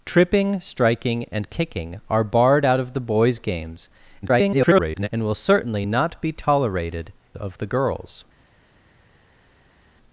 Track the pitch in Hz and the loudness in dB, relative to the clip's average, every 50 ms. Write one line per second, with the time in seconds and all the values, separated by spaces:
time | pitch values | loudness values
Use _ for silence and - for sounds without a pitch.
0 | _ - - 175 180 175 - 202 196 196 202 185 - - - - 123 113 120 - | _ 0 2 2 4 4 2 0 0 0 -2 -4 -6 -10 -2 2 2 2 2 0
1 | - 123 117 117 120 - - 107 101 - - - 170 - - 92 80 82 87 107 | -2 -2 -2 -2 -4 -4 -4 -6 -6 -4 -4 -4 -4 -4 -4 -8 -8 -8 -10 -14
2 | - - 110 110 110 104 110 117 123 131 139 151 143 131 127 131 127 123 123 135 | -6 -2 0 0 0 2 2 4 4 6 4 4 4 2 2 2 -2 -4 -6 -8
3 | 123 117 107 110 113 123 120 - - 110 92 82 80 80 82 82 - _ _ _ | -4 0 2 4 4 4 2 0 -4 -6 -6 -4 -6 -10 -12 -14 -18 _ _ _
4 | - - - - - 98 123 123 196 196 101 135 - - 175 190 82 78 78 98 | -20 -20 -16 -12 0 2 2 4 4 2 2 2 4 4 4 4 4 0 -2 -4
5 | 101 104 - 113 113 107 107 - - - 202 196 - 120 110 104 101 101 110 123 | -4 -4 -2 -2 -2 -2 -2 -2 2 2 2 2 2 -2 -4 -2 -2 0 0 0
6 | 151 170 - - - 160 156 - - 151 147 143 135 110 92 90 85 82 82 82 | 0 -2 -4 -6 -8 -8 -6 -4 0 2 2 2 2 0 -2 -2 -4 -4 -6 -8
7 | 80 - - _ _ _ _ - 107 98 - - 117 101 123 127 135 117 82 - | -10 -10 -16 _ _ _ _ -10 -10 -10 -8 -8 -8 -4 -2 -2 0 -2 -4 -6
8 | - - - - - _ _ _ _ _ _ _ _ _ _ _ _ _ _ _ | -10 -14 -16 -18 -18 _ _ _ _ _ _ _ _ _ _ _ _ _ _ _
9 | _ _ _ _ _ _ _ _ _ _ _ _ _ _ _ _ _ _ _ _ | _ _ _ _ _ _ _ _ _ _ _ _ _ _ _ _ _ _ _ _
10 | _ _ | _ _